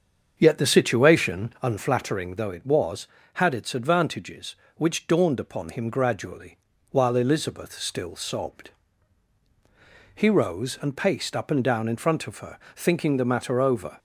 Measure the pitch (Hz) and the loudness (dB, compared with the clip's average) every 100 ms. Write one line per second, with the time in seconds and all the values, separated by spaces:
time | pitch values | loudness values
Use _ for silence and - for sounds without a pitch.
0 | _ _ _ _ 156 156 143 - - 117 | _ _ _ _ 6 6 4 4 4 6
1 | 143 170 - 90 113 - 131 104 - 123 | 8 6 2 -4 -8 -4 -4 -2 -2 -2
2 | - 104 90 92 107 87 127 147 85 90 | -2 -6 -6 -6 -6 -8 0 0 0 -6
3 | - _ _ - 180 120 - 127 123 175 | -14 _ _ 0 0 0 -6 -6 0 2
4 | 151 - 87 85 - - _ _ 165 - | 0 -4 -12 -16 -18 -20 _ _ -2 -2
5 | - 170 180 117 - 107 82 127 117 127 | 0 2 2 0 -4 -8 -8 -6 -4 0
6 | 127 110 92 - 87 _ _ _ _ 139 | 0 0 -8 -14 -18 _ _ _ _ 0
7 | 123 123 123 156 - - 82 - - - | 2 2 2 0 -2 -8 -14 -10 -8 -8
8 | 87 - - 110 87 - - _ _ _ | -10 -10 -8 -6 -8 -12 -20 _ _ _
9 | _ _ _ _ _ _ _ _ - - | _ _ _ _ _ _ _ _ -20 -20
10 | - - 214 185 104 87 131 - 147 131 | -20 0 4 4 2 -4 -8 -4 -6 -2
11 | 190 131 - 123 - 147 120 113 113 117 | -2 0 -4 -6 -2 0 2 0 -2 -2
12 | 170 160 - - 80 - - - - 170 | 0 -2 -6 -14 -16 -18 -20 -2 0 0
13 | 156 135 123 123 - 127 135 117 78 - | 0 2 2 0 0 0 2 0 -4 -14